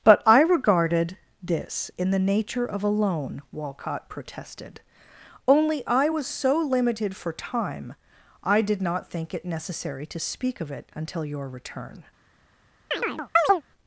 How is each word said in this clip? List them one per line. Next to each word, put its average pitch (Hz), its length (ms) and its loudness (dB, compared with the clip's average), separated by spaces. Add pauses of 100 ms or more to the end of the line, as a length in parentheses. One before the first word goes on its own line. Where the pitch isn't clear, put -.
"But 214 220 8
I 226 160 8
regarded 175 760 2 (260)
this - 540 -4
in 185 140 0
the 190 80 2
nature 208 460 0
of 196 180 -6
a 208 60 0
loan," 175 520 0 (100)
Walcott 151 580 -6
protested, - 760 -12 (680)
"only 302 380 4
I 269 240 2
was 311 200 -2
so 277 320 0
limited 240 560 0
for - 160 -6
time 143 600 -6 (500)
I 208 180 4
did 202 200 0
not 180 280 -2
think 165 240 -6
it 175 120 -6
necessary 160 600 -6
to 165 120 -8
speak - 400 -4
of 143 120 -6
it 131 220 -10
until 156 320 -6
your 143 220 -6
return." 127 580 -12 (1800)